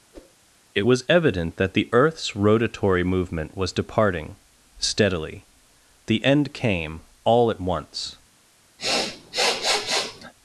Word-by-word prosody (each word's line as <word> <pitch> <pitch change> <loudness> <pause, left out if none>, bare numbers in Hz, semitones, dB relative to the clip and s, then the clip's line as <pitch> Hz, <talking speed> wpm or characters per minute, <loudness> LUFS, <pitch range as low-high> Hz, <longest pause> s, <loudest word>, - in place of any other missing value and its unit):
It 100 +4 +1
was 125 +1 +4
evident 90 - +2
that 95 0 -1
the 105 - +1
earth's 155 -1 +2
rotatory 105 -3 +2
movement 90 -3 -4
was - - -3
departing, - - -1 0.4
steadily. 95 -7 0 0.6
The 110 0 0
end 140 +1 +3
came, 85 - -3 0.2
all 115 +1 +5
at - - -6
once. 85 -5 -6
100 Hz, 100 wpm, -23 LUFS, 90-120 Hz, 0.6 s, all